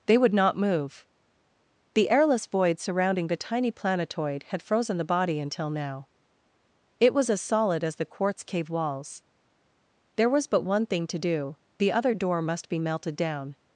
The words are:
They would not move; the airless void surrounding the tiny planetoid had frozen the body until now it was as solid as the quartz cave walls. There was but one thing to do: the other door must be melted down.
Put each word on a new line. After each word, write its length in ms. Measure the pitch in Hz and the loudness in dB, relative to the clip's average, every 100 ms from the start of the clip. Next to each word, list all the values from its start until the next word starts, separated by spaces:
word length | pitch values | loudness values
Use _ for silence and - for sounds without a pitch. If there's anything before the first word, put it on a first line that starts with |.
They 120 | - 233 | 4 4
would 160 | 247 | 6
not 240 | 202 190 175 | 4 2 2
move; 500 | 202 170 143 - _ _ _ _ _ _ _ _ _ | 0 0 -2 -10 _ _ _ _ _ _ _ _ _
the 160 | 226 202 | 2 4
airless 380 | 262 311 240 - | 4 4 2 0
void 320 | 190 180 165 | 2 2 0
surrounding 480 | - 180 185 190 170 | -2 0 0 0 -2
the 100 | 170 | -4
tiny 340 | - 233 247 | -2 -2 -2
planetoid 720 | - 196 185 165 - 147 143 - | -2 -2 -2 -4 -4 -4 -6 -8
had 120 | 175 | -10
frozen 360 | - 220 233 180 | -2 -2 0 -4
the 80 | |
body 340 | 160 175 180 151 | 0 0 0 -2
until 300 | 143 - 151 | -4 -6 -6
now 380 | 151 143 135 139 _ _ _ _ _ _ _ _ _ | -4 -6 -10 -16 _ _ _ _ _ _ _ _ _
it 140 | 240 | 4
was 160 | 277 247 | 4 0
as 100 | 202 | -2
solid 420 | - 220 214 165 | 0 0 2 0
as 120 | 160 | -2
the 100 | - | -4
quartz 380 | 156 - 202 - | -8 -2 -4 -4
cave 260 | - 185 160 | -6 -6 -4
walls. 540 | 165 156 135 143 - _ _ _ _ _ _ _ _ _ - | -4 -4 -6 -12 -18 _ _ _ _ _ _ _ _ _ 0
There 120 | 233 | 2
was 160 | 285 | 2
but 180 | 285 208 | 2 0
one 220 | 180 208 | 2 -2
thing 220 | 220 180 165 | 0 -2 -2
to 100 | 165 | -4
do: 400 | 175 160 139 151 _ _ | -2 -2 -4 -10 _ _
the 120 | 196 | 0
other 220 | 226 247 | 2 0
door 300 | 214 185 170 | 0 0 0
must 260 | 160 170 - | -2 -4 -4
be 80 | 165 | -4
melted 380 | 160 160 170 | -2 -4 -6
down. 400 | 147 165 147 139 139 _ | -4 -4 -4 -10 -14 _